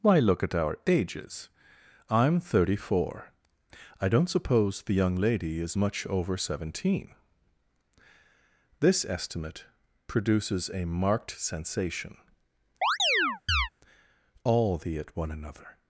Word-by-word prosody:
Why, 205 -5 +7
look 100 - +4
at - - -2
our - - -1
ages! - - -1 0.6
I'm 135 +10 +4
thirty 95 - +2
four: 105 - -3 0.7
I 95 - +1
don't 165 - +3
suppose 110 - +2
the 105 -1 -2
young 95 -1 +2
lady 90 -5 0
is 85 +2 -4
much 100 +1 -1
over 95 -1 -2
seventeen. 95 - -3 1.6
(This 185 +4 +5
estimate 85 -3 -7 0.4
produces 105 -4 0
a 90 -2 -5
marked 95 +6 0
sensation, 85 +2 -5 2.3
all 115 -6 +3
the 80 -1 -6
at 75 - -11
one 80 -2 -4
another. 75 -1 -14
95 Hz, 110 wpm, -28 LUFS, 85-115 Hz, 2.3 s, Why